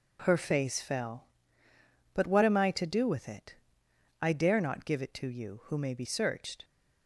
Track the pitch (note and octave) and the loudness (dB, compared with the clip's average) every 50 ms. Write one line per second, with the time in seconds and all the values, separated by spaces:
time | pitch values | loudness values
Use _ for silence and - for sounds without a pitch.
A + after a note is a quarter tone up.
0 | _ _ _ - - F#3 F3+ D#3+ - - E3+ C#3+ C#3 B2+ - - - - C#3+ B2+ | _ _ _ -2 2 2 2 2 2 0 0 0 0 -2 -6 -8 -6 -4 -4 -4
1 | A#2+ A2+ A2+ B2+ - _ _ _ _ _ _ _ _ _ _ _ _ _ _ _ | -4 -6 -8 -12 -14 _ _ _ _ _ _ _ _ _ _ _ _ _ _ _
2 | _ _ _ - F#3 F3 F#3+ G#3 A3 A3 G#3 G3 G3 F#3+ - - F3+ D#3+ - A3 | _ _ _ -2 0 4 4 6 6 6 6 4 4 2 2 0 -4 0 0 0
3 | B3+ B3 E3 A#2+ - - G#2+ G2 _ - - - _ _ _ _ _ _ _ _ | 2 2 0 -2 -4 -10 -14 -14 _ -20 -20 -20 _ _ _ _ _ _ _ _
4 | _ _ _ _ D#3 E3 E3 C#3 D#3+ F3 G#3 A3+ F3 C#3 C3 - - - D#3 C3 | _ _ _ _ 0 0 2 4 4 4 4 4 2 -2 -4 -6 -4 -4 -2 -2
5 | C3 - _ - - C3 A#2+ B2 A2+ G2+ G2 A2 - - D#3 D3 C#3 C3+ B2+ B2 | -4 -8 _ -8 -6 -6 -6 -6 -8 -8 -10 -14 -8 -6 -4 -2 -2 -4 -4 -6
6 | B2 - - - A3 F3 - - - - - - - _ _ _ _ _ _ _ | -6 -6 -4 -2 -2 -2 -2 -4 -10 -14 -14 -14 -18 _ _ _ _ _ _ _
7 | _ | _